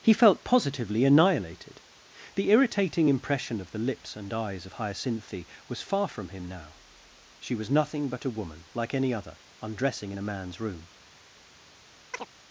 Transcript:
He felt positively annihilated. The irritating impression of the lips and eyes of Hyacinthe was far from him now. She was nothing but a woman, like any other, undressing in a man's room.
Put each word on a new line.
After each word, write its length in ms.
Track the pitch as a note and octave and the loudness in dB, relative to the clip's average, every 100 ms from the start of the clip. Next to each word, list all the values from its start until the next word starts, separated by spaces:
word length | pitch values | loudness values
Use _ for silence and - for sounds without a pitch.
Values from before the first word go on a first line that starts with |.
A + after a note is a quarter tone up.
He 120 | - | 4
felt 300 | G#3+ A3+ D#3 | 8 6 6
positively 640 | - B3 - C#3 G2+ G#2+ | 2 2 2 -4 -2 2
annihilated. 760 | C3+ D3 F#3 C#3+ E2 E2+ - - - - - - - | 6 8 6 2 -4 -10 -18 -20 -20 -20 -20 -20 -8
The 140 | - G3 | -2 4
irritating 580 | A3 C4+ - F#3+ - D3+ | 6 4 2 0 2 4
impression 520 | C3 - C#3 - A2 | 2 0 -4 -2 -6
of 120 | F#2 | -4
the 60 | G#2+ | -4
lips 380 | B2 B2 - A2 | -2 -4 -10 -12
and 160 | G2+ | -6
eyes 340 | A2+ G#2+ F#2+ F#2 | -4 -4 -6 -10
of 80 | |
Hyacinthe 720 | - A2 G2 B2+ A2 - F#2 E2+ - - | -6 -6 -4 -4 -4 -6 -10 -10 -20 -12
was 140 | B2 | -10
far 260 | - G3 G3+ | -2 -2 -2
from 220 | - F2+ | -6 -10
him 160 | G2 F2+ | -10 -10
now. 300 | F2+ D#2+ - - - - - - - | -10 -14 -20 -20 -20 -20 -20 -20 -20
She 180 | - A2+ | -6 -4
was 140 | G#2+ | 2
nothing 400 | D3 C#3+ D3+ C#3+ | 0 2 -4 -4
but 160 | B2 C3+ | -4 -4
a 40 | |
woman, 360 | A2 F2+ D#2 - | -4 -8 -10 -10
like 200 | A#2+ A#2 | -6 -2
any 200 | C3+ C3 | 0 0
other, 240 | A2+ E2+ - - - | -2 -6 -18 -20 -12
undressing 500 | A2 G#2 C3+ - G2+ | -10 -4 -4 -4 -8
in 80 | G2 | -6
a 40 | |
man's 380 | G2+ G2 F#2 E2+ | -6 -6 -8 -6
room. 300 | A2 E2+ F2 - - - - - - - - - - - - - A#3+ - - | -8 -8 -16 -20 -20 -20 -20 -20 -20 -20 -20 -20 -20 -20 -16 -14 -14 -18 -20